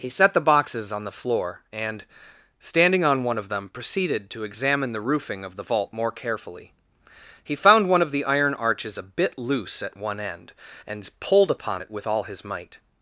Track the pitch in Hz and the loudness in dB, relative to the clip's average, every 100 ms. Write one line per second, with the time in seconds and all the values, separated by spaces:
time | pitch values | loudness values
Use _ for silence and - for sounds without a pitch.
0 | 127 - 196 175 151 147 143 120 104 104 | -8 2 4 4 4 4 2 -6 -6 -6
1 | 104 - 123 117 87 90 _ 107 110 107 | -6 -8 0 0 0 -8 _ -8 -6 -8
2 | - - - - _ _ - 165 180 185 | -14 -20 -20 -20 _ _ -2 2 4 4
3 | 160 135 123 117 98 101 98 - - 196 | 4 2 0 -2 -2 -6 -6 -12 -6 -2
4 | 180 117 101 117 107 98 135 143 131 110 | 0 -2 -4 -8 -8 -2 0 0 0 -4
5 | 113 147 - 98 95 92 95 113 101 113 | -2 -2 -2 -8 -8 -10 -2 -2 0 -2
6 | 113 107 120 110 - 87 - _ _ _ | -4 -2 -6 -6 -8 -16 -18 _ _ _
7 | _ - - - - 147 196 220 190 180 | _ -20 -20 -20 -8 4 6 6 6 4
8 | 160 139 131 143 143 139 117 110 110 101 | 4 0 0 2 2 2 0 0 -4 -8
9 | 95 - 175 - 120 139 92 - 98 101 | -8 -2 -2 -2 -2 -2 -2 -8 -8 -6
10 | 104 101 104 87 98 - - - - 107 | -6 -4 -6 -8 -14 -20 -20 -18 -10 -10
11 | 98 _ - 202 190 135 - 92 82 107 | -10 _ 2 4 4 0 -2 -6 -6 -8
12 | 110 107 101 98 101 92 87 - _ _ | -2 -2 -2 -10 -8 -10 -10 -20 _ _